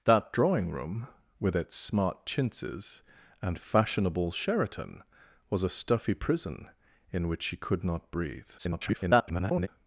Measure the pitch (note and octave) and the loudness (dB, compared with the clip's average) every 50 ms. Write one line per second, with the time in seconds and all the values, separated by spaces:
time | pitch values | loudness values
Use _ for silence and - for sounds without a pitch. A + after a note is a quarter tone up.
0 | _ - A2+ G#2+ - - - A#2 C3 F#3 F#3+ B2 F2+ E2+ D#2 C2+ B1+ D#2+ F#2+ A2+ | _ 8 6 6 6 0 2 2 4 4 4 2 0 -2 -2 -4 -6 -6 -6 -6
1 | A#2+ - - _ _ _ _ _ - G2 F2 F2 - - - - - - - G#2 | -8 -10 -16 _ _ _ _ _ 0 2 2 2 -2 -2 -6 -8 -4 0 0 2
2 | G2 F2+ - - _ - - - C3+ A#2 - - A#2+ B2 A#2+ F#2+ G2+ - - - | 2 0 -2 -4 _ -4 -2 0 0 0 -2 -4 -6 -6 -8 -8 -10 -12 -14 -16
3 | _ - - - - _ - _ - F#2+ E2+ - - - - G#2+ A2+ - - - | _ -20 -20 -20 -20 _ -14 _ -4 -4 -4 -4 -6 4 4 4 4 4 0 0
4 | G2+ F#2 D#2 F2 F2 E2+ - - - - A3+ A3 C3+ - - - - G1+ G1+ - | 0 2 2 0 -2 -2 -2 -4 -4 -2 0 0 -2 -2 -4 -10 -10 -10 -12 -18
5 | - _ _ _ - - _ _ _ _ G#2+ F#2 F#2 F2+ - - - - A#2+ A2+ | -20 _ _ _ -20 -20 _ _ _ _ -2 0 0 0 0 -2 0 0 0 0
6 | - - G2 - - - D#3+ E3 - F2+ B1+ - - - _ _ _ _ _ _ | 2 -2 -2 -2 0 0 0 0 -2 -8 -8 -10 -14 -18 _ _ _ _ _ _
7 | _ _ - F2+ E2+ E2+ E2 - - - - - - - G2 F2 F#2 F2+ E2+ E2 | _ _ -4 -2 0 0 -2 -2 -4 -8 -8 -8 -2 -2 -2 0 0 -2 -2 -4
8 | - _ - E2+ E2+ D2 - - - - - - - F2 E2 - - - G2+ - | -6 _ -4 -4 -4 -4 -6 -10 -14 -18 -16 -6 -4 -4 -4 -4 -2 -4 -2 -2
9 | F#2+ F2+ A#2 A#2+ - - E2+ F2 F#2 G2+ F3 G2 F2+ - - _ _ | 2 4 4 4 4 2 -4 -2 0 0 0 0 -2 -4 -6 _ _